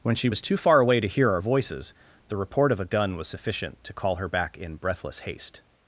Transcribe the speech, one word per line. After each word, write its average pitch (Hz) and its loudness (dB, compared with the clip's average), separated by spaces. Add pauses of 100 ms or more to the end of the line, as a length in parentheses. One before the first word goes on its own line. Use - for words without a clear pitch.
When 120 2
she 123 0
was 110 0
too 196 0
far 160 6
away 123 6
to 101 0
hear 123 4
our 90 2
voices, 98 -2 (340)
the 107 -4
report 135 0
of 98 0
a 98 -4
gun 98 0
was 80 -6
sufficient - -6
to - -12
call 95 -2
her 92 -6
back 87 -4
in 80 -10
breathless 90 -6
haste. - -10 (260)